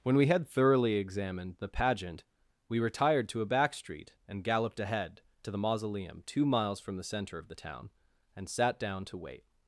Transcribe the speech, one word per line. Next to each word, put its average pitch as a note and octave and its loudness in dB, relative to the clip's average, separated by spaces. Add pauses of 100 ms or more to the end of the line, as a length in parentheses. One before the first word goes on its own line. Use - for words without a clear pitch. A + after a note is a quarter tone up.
When B2+ 4
we C#3 8
had E3+ 4
thoroughly C3 6
examined F#2+ -4
the G2+ -6
pageant F#2+ -2 (440)
we A#2 0
retired B2 2
to A2+ -4
a G#2+ 0
back C3 2
street - -14 (120)
and G2+ -6
galloped A2+ 0
ahead G2+ -4 (220)
to A2 -8
the G2+ -4
mausoleum, G2+ -2
two D3 0
miles A2 0
from G2 -8
the F2+ -8
center G2+ -6
of D#2+ -12
the - -14
town, C2+ -12 (460)
and F#2+ -10
sat A#2+ 0
down F#2+ -4
to - -12
wait. C#2+ -12 (240)